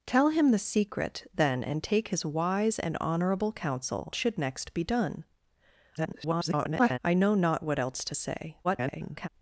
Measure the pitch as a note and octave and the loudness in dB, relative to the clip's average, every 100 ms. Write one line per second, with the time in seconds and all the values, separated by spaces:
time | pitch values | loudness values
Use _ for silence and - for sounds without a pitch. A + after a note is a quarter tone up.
0 | - B3 D4 D#4 D4 G#3 - G#3+ G3+ - | 4 4 6 6 6 4 2 0 0 -2
1 | D#3 - - - D3 C3 - D3+ - G#3+ | -4 -6 -10 2 2 2 -2 -4 0 0
2 | A3 F3 D#3 D#3 E3+ F#3+ A3 - E3 - | 0 -4 -2 -2 0 0 0 0 -4 -2
3 | D#3 E3 F3+ F#3+ A3 - D#3+ B2+ - - | 0 0 2 2 -2 -2 -4 -4 -2 -4
4 | - - A#3+ A3 C3+ - - F3 E3 A#3+ | -4 -2 -2 -2 -4 -4 -8 -6 -2 0
5 | D#3+ - - _ _ _ _ _ _ - | 0 -4 -14 _ _ _ _ _ _ -6
6 | D#3+ - D3 E3 E3 D3+ - - A#3+ B2+ | -6 -4 -2 -2 0 0 0 2 2 2
7 | E3+ F3+ G3+ G#3 F3 D#3+ D#3 C#3+ B2+ C#3 | 2 4 4 4 2 0 0 0 -2 -4
8 | - D3 - - D#3+ - F3+ F#3+ - - | -8 -6 -6 -8 -10 -6 -4 -2 -4 -4
9 | - D3+ - _ | -10 -10 -12 _